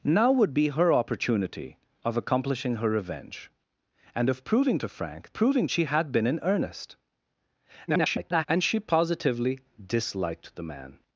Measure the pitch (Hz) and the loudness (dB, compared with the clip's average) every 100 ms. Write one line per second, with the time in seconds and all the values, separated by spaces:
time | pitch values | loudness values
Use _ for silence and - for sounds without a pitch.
0 | 143 180 240 269 190 135 151 139 175 139 | 4 4 4 4 4 2 0 2 4 4
1 | - 110 - 110 92 - 67 - _ _ | 2 -2 0 0 0 -6 -12 -14 _ _
2 | 117 117 - 131 139 131 127 113 110 110 | -4 -4 0 0 0 -4 -4 -2 0 0
3 | 90 76 - - - _ _ _ _ _ | -4 -10 -10 -16 -18 _ _ _ _ _
4 | _ 117 123 127 - 233 277 170 101 - | _ -2 0 -2 0 2 2 0 -4 -6
5 | 82 78 - - 233 269 160 - 151 151 | -8 -8 -14 0 2 2 0 -2 0 0
6 | 156 120 113 160 180 202 87 - - - | 0 0 0 0 0 0 -2 -8 -18 -20
7 | _ _ _ _ _ _ _ - - 170 | _ _ _ _ _ _ _ -16 -2 -2
8 | 160 - - 170 156 170 - 220 - 165 | 0 -4 -2 -2 2 0 0 -2 2 2
9 | 170 170 143 120 123 131 _ - 95 117 | 2 0 0 0 -2 -4 _ -20 -2 -2
10 | - 98 87 82 - - 82 71 67 67 | -2 -4 -4 -4 -12 -12 -10 -10 -14 -18
11 | _ | _